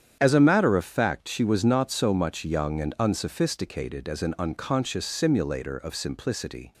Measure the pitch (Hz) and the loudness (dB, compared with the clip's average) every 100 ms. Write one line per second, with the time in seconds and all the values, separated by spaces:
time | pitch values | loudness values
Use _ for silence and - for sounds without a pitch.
0 | _ _ 139 147 147 202 160 95 - - | _ _ 4 8 8 6 4 2 0 -2
1 | 110 71 - - 110 107 117 127 135 - | -2 -2 -8 -2 0 4 4 2 0 0
2 | 117 95 82 - 80 78 76 76 76 - | 2 2 0 -4 -4 -2 0 -2 -4 0
3 | 113 92 87 - 170 - 92 - 64 69 | 0 0 -6 -2 -4 -2 -8 -6 -8 -8
4 | 67 78 87 - 85 78 - 131 123 92 | -8 -4 -4 -2 -4 -4 -4 -2 -2 -6
5 | - - 160 127 73 69 67 67 82 - | -6 -2 2 2 0 -4 -6 -8 -8 -8
6 | 73 65 - - - 64 62 _ | -8 -6 -6 -6 -8 -12 -16 _